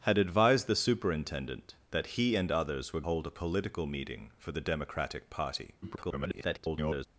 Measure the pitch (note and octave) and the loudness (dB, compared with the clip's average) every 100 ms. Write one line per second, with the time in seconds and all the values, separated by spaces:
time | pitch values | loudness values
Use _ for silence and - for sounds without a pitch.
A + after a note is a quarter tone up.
0 | - G#2 F#2 F#2 A#2 C3 - G#2 - A#2 | 6 4 6 6 6 6 4 2 4 2
1 | F#2+ D#2+ D2 D2 B1+ C2 - - _ E2 | 2 0 -2 -4 -4 -8 -10 -20 _ -4
2 | - - A#2+ G#2+ F2+ E2 D2 C#2 C2 E2 | -2 0 2 2 2 2 0 -2 -4 -4
3 | D#2 E2 D#2 - E2+ F#2 G2+ - D#2 C#2+ | 0 0 -2 -4 0 0 0 -4 -4 -4
4 | C2+ A1 G#1+ - - D2+ D#2+ D#2 C#2+ - | -6 -10 -12 -12 -6 -4 -2 -2 -2 -4
5 | C#2 - - - C#2+ - - _ - - | -4 -6 -10 -6 -4 -4 -10 _ -12 -6
6 | F2+ C#2 E2+ - F2 E2+ E2 D#2 D2+ C#2 | -4 -4 -4 -4 -4 -4 -4 -2 -2 -2
7 | C2 | -6